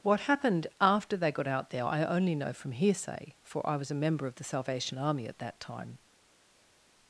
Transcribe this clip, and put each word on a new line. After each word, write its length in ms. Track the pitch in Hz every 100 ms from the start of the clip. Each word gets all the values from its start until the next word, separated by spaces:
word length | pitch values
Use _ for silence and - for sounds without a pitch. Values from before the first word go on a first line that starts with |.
What 180 | 202 202
happened 460 | - 285 254 175 156 _
after 360 | 190 208 -
they 160 | 196 165
got 160 | 143 139
out 220 | 135 -
there 160 | 127
I 180 | 120 151
only 300 | 160 175 185
know 200 | 151 135
from 180 | 127 139
hearsay, 640 | 120 202 185 - - - -
for 240 | - 156 -
I 80 |
was 160 | 143 139
a 40 |
member 300 | 147 156 156
of 100 | 135
the 80 | -
Salvation 540 | - 135 127 127 - 131
army 300 | 147 147 113
at 120 | -
that 200 | 117 -
time. 400 | - 117 113 123 _ _ _ _ _ _ _ _ _ _